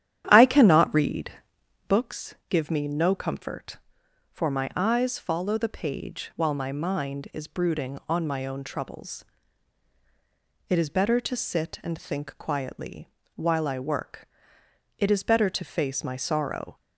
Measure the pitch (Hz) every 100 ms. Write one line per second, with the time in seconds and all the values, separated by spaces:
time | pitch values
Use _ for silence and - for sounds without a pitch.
0 | _ _ - 214 254 294 220 160 - 156
1 | - - - - _ _ _ _ _ 202
2 | 254 - - - _ 165 151 156 147 147
3 | 175 196 - 139 - - - - _ _
4 | _ _ _ - 156 139 135 - 202 240
5 | 247 - - 165 185 214 214 - 151 135
6 | - - - - 160 143 135 143 170 190
7 | 139 139 139 160 151 - 175 156 131 135
8 | - 170 160 135 131 135 135 - 135 -
9 | - - - _ _ _ _ _ _ _
10 | _ _ _ _ _ _ _ 170 151 185
11 | 202 240 - 247 - 165 160 - 170 165
12 | - 143 147 - - 143 131 - - -
13 | 156 _ _ - 160 160 156 131 139 147
14 | - - - _ _ _ _ _ _ _
15 | 196 202 - 226 196 - 160 - 139 -
16 | 135 127 - 156 143 - 50 - _